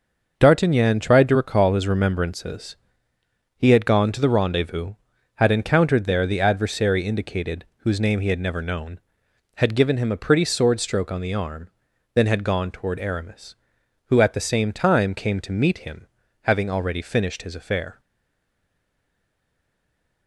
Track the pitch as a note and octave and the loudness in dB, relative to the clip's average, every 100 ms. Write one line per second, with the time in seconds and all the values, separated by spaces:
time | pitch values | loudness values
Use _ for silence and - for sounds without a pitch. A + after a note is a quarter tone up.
0 | _ _ _ _ C3+ D#3+ F#3 C3+ A2+ A2 | _ _ _ _ 6 6 2 2 2 0
1 | - B2+ C3 C3+ - G#2 F#2+ G2 F#2+ F#2+ | 4 4 6 2 2 2 4 2 0 0
2 | G2 F2+ F2 F2 - - - - _ _ | 0 0 -4 -4 -12 -12 -16 -20 _ _
3 | _ _ _ _ _ _ B2+ A#2+ A2 G#2+ | _ _ _ _ _ _ 4 4 4 2
4 | G#2+ A2 C3+ A#2 F#2 F2 E2+ E2+ F2+ G#2 | 2 0 2 2 2 -2 -4 -6 -8 -14
5 | _ _ _ - A2 G#2+ - D#3 E3 B2+ | _ _ _ 0 2 2 2 2 4 2
6 | F#2+ F2+ F#2 G2 G2 G2+ G#2 - G#2 F#2+ | 0 -2 0 0 0 0 -4 -2 0 0
7 | F#2 G#2+ - F#2+ F2 E2+ - _ A#2 G2+ | -2 -6 -6 -6 -6 -8 -12 _ -2 0
8 | G#2+ G#2 G2 F2+ F2+ E2+ E2 F2 D#2+ F2 | 0 0 -2 -2 -4 -6 -6 -8 -8 -16
9 | _ _ _ _ _ - A#2 A2+ C3 C3 | _ _ _ _ _ -2 -2 2 0 0
10 | A#2 G2+ - D3+ E3+ - A#2+ A#2 - G2+ | -2 -4 0 2 2 0 0 0 -2 -4
11 | F2+ F2+ F#2 G#2 E2 D#2 F2 _ _ _ | -4 -6 -4 -6 -6 -10 -16 _ _ _
12 | _ - A2 G#2+ G2+ F#2 F#2 - F#2+ F2+ | _ 0 0 0 -2 -2 -4 -6 -8 -6
13 | G2 F2 E2+ - - _ _ _ _ _ | -6 -8 -10 -20 -20 _ _ _ _ _
14 | _ B2 G#2+ G#2 - A2+ G#2+ - F#3 D#3 | _ 2 4 0 -4 -2 -2 -2 0 2
15 | G2 F#2+ A2 G2 - G2 D3+ - - F2 | 0 -4 -4 -4 -4 -2 0 -2 -10 -18
16 | - _ _ _ - G2+ G2+ F#2+ F2+ F2 | -20 _ _ _ -2 0 -2 -4 -4 -6
17 | - A#2+ F#2 - F#2+ E2+ - F#2+ F2+ - | -4 -4 -4 -8 -14 -16 -6 -6 -6 -18
18 | _ _ _ _ _ _ _ _ _ _ | _ _ _ _ _ _ _ _ _ _
19 | _ _ _ _ _ _ _ _ _ _ | _ _ _ _ _ _ _ _ _ _
20 | _ _ | _ _